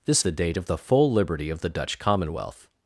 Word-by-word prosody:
This 150 -1 +5
the 95 - +2
date 85 +2 -2
of 95 - -3
the 90 -3 -2
full 130 - +4
liberty 85 -8 0
of 80 +1 -6
the - - -2
Dutch - - -4
commonwealth. 90 -6 -2
90 Hz, 230 wpm, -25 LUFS, 80-105 Hz, -, This